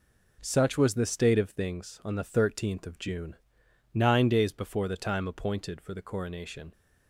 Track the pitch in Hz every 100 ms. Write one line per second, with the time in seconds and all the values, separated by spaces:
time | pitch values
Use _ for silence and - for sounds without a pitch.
0 | _ _ _ _ - 139 131 - 135 120
1 | 117 - 120 110 98 - 92 90 - -
2 | 104 101 95 120 107 - 110 92 92 82
3 | 95 90 82 - _ _ _ _ _ 110
4 | 120 120 123 113 104 - 98 107 98 92
5 | - 98 92 87 101 101 - 85 - 95
6 | - 98 90 87 85 - 80 _ _ _